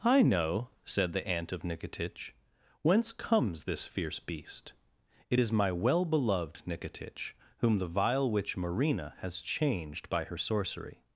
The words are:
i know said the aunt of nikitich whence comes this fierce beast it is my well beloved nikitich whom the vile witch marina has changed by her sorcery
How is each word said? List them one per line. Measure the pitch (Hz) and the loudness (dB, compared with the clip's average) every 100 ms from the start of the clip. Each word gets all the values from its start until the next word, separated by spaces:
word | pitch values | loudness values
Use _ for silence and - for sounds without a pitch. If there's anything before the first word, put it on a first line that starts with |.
i | 233 277 | 6 6
know | 170 92 80 92 123 _ | 8 6 2 0 -4 _
said | - - 87 | -2 0 2
the | 90 90 | 0 -2
aunt | 87 82 | -2 -2
of | 87 | -4
nikitich | 87 82 98 - 87 - - - _ _ _ _ | -4 -4 -6 -6 -6 -6 -16 -18 _ _ _ _
whence | 151 208 220 | 4 4 2
comes | - - 220 113 80 | -8 2 2 2 -2
this | - 80 | -4 -4
fierce | - - 82 - | -4 -4 -4 -6
beast | - 80 - - - - _ _ _ _ _ | -8 -8 -8 -12 -12 -20 _ _ _ _ _
it | 127 | 0
is | 113 | 2
my | 107 98 | 2 2
well | 87 110 170 | 2 2 2
beloved | 175 156 120 95 80 - | 2 2 2 2 -2 -6
nikitich | - 85 82 - 78 - - - - _ | -6 -6 -6 -8 -12 -10 -14 -14 -20 _
whom | 117 104 | 2 2
the | 90 | 0
vile | 87 107 135 135 | 0 2 2 2
witch | 107 - - | 0 -2 -4
marina | 87 92 156 107 76 - | -2 0 0 0 -4 -8
has | 92 - | -8 -8
changed | - - 151 95 78 73 - | -8 0 0 0 -6 -10 -4
by | 85 | -4
her | 80 82 | -2 -6
sorcery | - 107 95 - 85 - _ | -2 -2 -2 -6 -10 -14 _